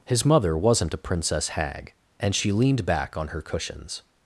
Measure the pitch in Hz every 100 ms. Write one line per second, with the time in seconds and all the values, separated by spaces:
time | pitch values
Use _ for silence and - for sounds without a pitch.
0 | - 123 139 156 92 80 107 117 82 -
1 | - 87 - 76 - - 76 - - _
2 | _ _ 101 - 104 101 135 135 85 80
3 | 69 - 78 80 - - - - - -
4 | _ _